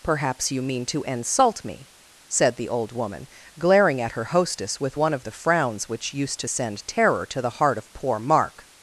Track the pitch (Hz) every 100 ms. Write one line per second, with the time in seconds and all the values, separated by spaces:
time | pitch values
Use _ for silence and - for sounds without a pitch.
0 | - 151 139 127 - 135 131 127 123 151
1 | 131 123 117 - 247 - 110 76 135 -
2 | - - - - 139 - 120 120 107 120
3 | 110 87 139 - - - 170 196 190 131
4 | 117 - 117 175 175 - 98 - 135 143
5 | 156 139 107 - 160 170 131 104 - 117
6 | - 139 139 - 120 - 120 101 - -
7 | 220 107 92 135 120 - 147 110 - -
8 | 135 110 120 151 95 - - -